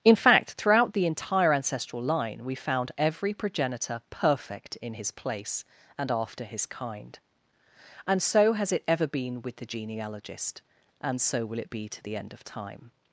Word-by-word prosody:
In 225 Hz, 0 st, +11 dB
fact, 245 Hz, +3 st, +7 dB
throughout 220 Hz, +3 st, +5 dB
the 195 Hz, -4 st, +2 dB
entire 170 Hz, +1 st, +3 dB
ancestral 130 Hz, -3 st, -1 dB
line 125 Hz, -5 st, -2 dB
we 130 Hz, +1 st, -4 dB
found 130 Hz, -1 st, -2 dB
every 160 Hz, +7 st, +1 dB
progenitor 130 Hz, -, -3 dB
perfect 140 Hz, -10 st, -1 dB
in 115 Hz, -2 st, -9 dB
his 105 Hz, -2 st, -4 dB
place 105 Hz, -6 st, -5 dB, 0.3 s
and 140 Hz, -2 st, -3 dB
after 115 Hz, -1 st, -3 dB
his -, -, -2 dB
kind. -, -, -10 dB, 0.9 s
And 190 Hz, -1 st, +2 dB
so 215 Hz, +1 st, +6 dB
has 205 Hz, -3 st, 0 dB
it 180 Hz, -, 0 dB
ever 165 Hz, 0 st, +3 dB
been 125 Hz, -4 st, -5 dB
with 125 Hz, -, -8 dB
the 120 Hz, -, -10 dB
genealogist, 110 Hz, -2 st, -7 dB, 0.4 s
and 125 Hz, -1 st, -2 dB
so 120 Hz, -2 st, +2 dB
will 115 Hz, +1 st, -6 dB
it -, -, -7 dB
be 105 Hz, -3 st, -8 dB
to -, -, -11 dB
the 105 Hz, +1 st, -7 dB
end 105 Hz, 0 st, -8 dB
of -, -, -18 dB
time. 105 Hz, +3 st, -11 dB
130 Hz, 175 wpm, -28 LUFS, 115-165 Hz, 0.9 s, In